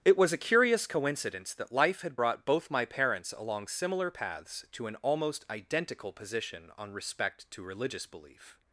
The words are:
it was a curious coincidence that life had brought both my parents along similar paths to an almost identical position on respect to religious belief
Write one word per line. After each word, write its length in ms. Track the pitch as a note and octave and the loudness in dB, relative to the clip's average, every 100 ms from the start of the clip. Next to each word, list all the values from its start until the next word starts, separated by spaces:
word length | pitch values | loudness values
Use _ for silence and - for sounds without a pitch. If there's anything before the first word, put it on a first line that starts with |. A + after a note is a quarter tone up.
it 140 | F#3+ F#3+ | 8 8
was 160 | F3+ | 6
a 40 | E3 | 4
curious 500 | - A#3 B3 A#3 - | 4 6 6 4 2
coincidence 640 | D#3+ C#3+ D3 G#2+ F#2 F#2+ | 0 0 -2 -6 -6 -10
that 180 | - - | -10 -2
life 300 | B2 D#3+ F#3 | 4 4 2
had 160 | E3+ | -8
brought 300 | B2+ A#2 - | 0 0 2
both 260 | - D#3 - | 2 2 2
my 140 | C3+ | -2
parents 480 | B2 - C3 G2 F2 | -2 0 0 0 -6
along 340 | - A2 G#2 G2+ | -8 -4 -4 -6
similar 440 | - F3+ F#3 F3+ | -6 -4 -2 -4
paths 540 | - G2+ D#2+ - - - | -4 -8 -8 -10 -14 -14
to 160 | - A2+ | -10 -8
an 80 | A2 | -4
almost 480 | C3+ D3+ D#3 D3 - | -2 0 -2 -4 -10
identical 640 | G#2+ G2 D#3 E3+ B2 G2+ | -12 -4 -4 -4 -8 -10
position 580 | - G2+ A2+ - E2+ E2+ - | -10 -6 -4 -6 -12 -16 -12
on 140 | G#2 | -10
respect 580 | G2+ - - G2+ - - | -8 -10 -4 -4 -4 -16
to 140 | - | -12
religious 420 | F#2 G2 C3 A2+ - | -10 -6 -4 -4 -10
belief 520 | E2+ D2 C#2+ - - _ | -14 -20 -20 -20 -20 _